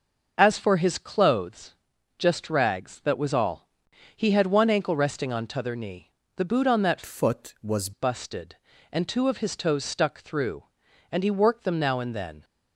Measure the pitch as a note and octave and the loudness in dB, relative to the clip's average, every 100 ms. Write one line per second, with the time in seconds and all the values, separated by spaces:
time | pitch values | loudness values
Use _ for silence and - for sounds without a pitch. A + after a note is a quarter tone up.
0 | _ _ _ - G3+ G3+ G#3+ F#3 F3 - | _ _ _ 4 4 4 2 2 2 -2
1 | - - F#3 A2+ F2 - - _ _ _ | -6 4 4 4 -2 -12 -20 _ _ _
2 | _ _ F3 E3 - D#3 A#2 F#2+ - - | _ _ 0 0 -2 2 2 0 -8 -6
3 | D3 A#2 C#3+ C3+ G2+ E2 _ _ _ _ | -2 0 0 0 0 -4 _ _ _ _
4 | - _ G#3+ G3+ F#3+ G3+ A3+ G#3 F#3+ D3+ | -20 _ 2 2 4 2 4 0 0 0
5 | C#3+ - C3+ A#2 A2+ C#3 A#2+ A#2+ G#2+ F2+ | 0 -2 -4 -4 -4 -6 -6 -6 -8 -12
6 | _ _ _ - F3+ B3 C4+ A#3 F#3+ D#3 | _ _ _ -8 -2 0 2 2 2 -2
7 | - - C3 A#2+ - _ G#2 G#2+ G2 - | -6 -2 0 0 -10 _ -4 -4 -4 -4
8 | B2+ A#2+ - G2 E2 - _ _ _ D#3 | -4 -4 -10 -10 -12 -20 _ _ _ -4
9 | F3+ B3 C4 B3+ G#3+ - E3 D3 - - | -4 0 -2 -2 -6 -2 -2 -2 -4 -2
10 | D#3 - - D#3 A#2+ D2 _ _ _ _ | -2 -2 -8 -4 -4 -6 _ _ _ _
11 | _ F3 G3+ G3 G#3+ A#3 F#3+ E3 C#3+ B2+ | _ -2 -2 2 2 2 -4 -2 0 -2
12 | B2 A2 F2 D#2 _ _ _ | -4 -6 -8 -12 _ _ _